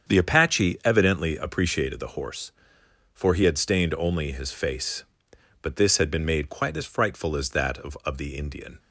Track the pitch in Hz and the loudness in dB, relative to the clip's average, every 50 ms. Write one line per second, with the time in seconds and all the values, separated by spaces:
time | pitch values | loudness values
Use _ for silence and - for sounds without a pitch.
0 | _ - 104 92 87 - - 160 165 160 - - 101 90 87 - - 117 113 110 | _ 4 4 4 4 6 4 4 4 4 2 2 2 0 0 2 2 4 4 6
1 | 92 95 98 71 85 82 76 76 73 - - - 90 85 - 80 69 65 - - | 6 4 2 2 -2 -4 -2 -4 -6 -6 -2 0 0 0 0 -2 -2 -2 -4 -8
2 | 62 64 - - 69 60 - - - - _ _ _ _ _ _ _ _ _ _ | -10 -8 -8 -8 -8 -8 -10 -12 -14 -14 _ _ _ _ _ _ _ _ _ _
3 | _ _ _ - - 92 87 90 98 87 78 - - - 98 90 90 80 80 78 | _ _ _ 0 2 2 4 6 4 4 4 2 0 0 2 2 2 0 0 -2
4 | 85 85 87 85 76 71 69 67 67 67 - - - 71 67 - - - - - | -2 -2 0 -2 -4 -4 -6 -8 -8 -10 -6 -4 -4 -4 -4 -4 -6 -8 -8 -10
5 | - _ _ _ _ _ - _ _ _ _ _ - - - - 101 98 - - | -14 _ _ _ _ _ -20 _ _ _ _ _ -8 -8 2 2 4 4 4 2
6 | 92 76 78 80 78 80 80 78 73 - - - 139 147 78 78 69 - - - | 2 0 0 -2 0 0 0 0 -2 -4 -6 -4 -4 -4 -4 -6 -8 -6 0 0
7 | 117 101 90 - - 80 78 71 69 - - 73 69 65 64 - - 71 71 - | 0 0 0 -4 -4 -2 -2 -2 -4 -2 -2 -2 -2 -2 -4 -6 -10 -12 -12 -8
8 | _ 73 67 69 73 69 67 69 73 73 - - - - 87 - _ _ | _ -8 -6 -6 -8 -8 -6 -8 -8 -8 -8 -10 -14 -16 -18 -20 _ _